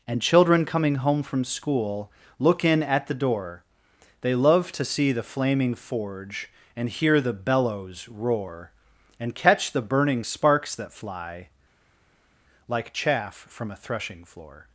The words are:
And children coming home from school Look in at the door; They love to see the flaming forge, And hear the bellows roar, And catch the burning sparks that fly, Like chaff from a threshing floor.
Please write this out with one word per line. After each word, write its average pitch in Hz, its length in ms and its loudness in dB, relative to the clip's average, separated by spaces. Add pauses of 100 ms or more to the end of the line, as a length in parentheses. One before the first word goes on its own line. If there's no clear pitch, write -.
And 120 140 -2
children 170 440 6
coming 151 300 0
home 143 280 0
from 131 200 -2
school 104 680 -4 (280)
Look 170 260 4
in 160 160 4
at 139 240 0
the - 80 -6
door; 107 480 -2 (600)
They 127 120 0
love 156 380 4
to - 120 -6
see 139 300 0
the 117 100 -2
flaming 135 520 0
forge, 101 760 -8 (280)
And 120 120 -4
hear 151 320 2
the 123 140 -2
bellows 101 760 -2
roar, 104 640 -4 (460)
And 120 160 -6
catch - 380 2
the 131 100 -2
burning 135 420 0
sparks - 520 0
that 82 180 -12
fly, 87 540 -12 (1200)
Like 117 240 -4
chaff 113 560 -4
from 110 240 -10
a 95 40 -12
threshing 101 480 -8
floor. 78 400 -20 (100)